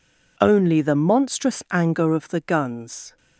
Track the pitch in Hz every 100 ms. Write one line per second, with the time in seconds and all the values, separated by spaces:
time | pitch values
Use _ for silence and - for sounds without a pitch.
0 | _ _ _ _ 202 208 180 160 147 143
1 | 160 233 269 - 262 - - 180 165 165
2 | 160 160 - 175 - 165 131 120 117 -
3 | - _ _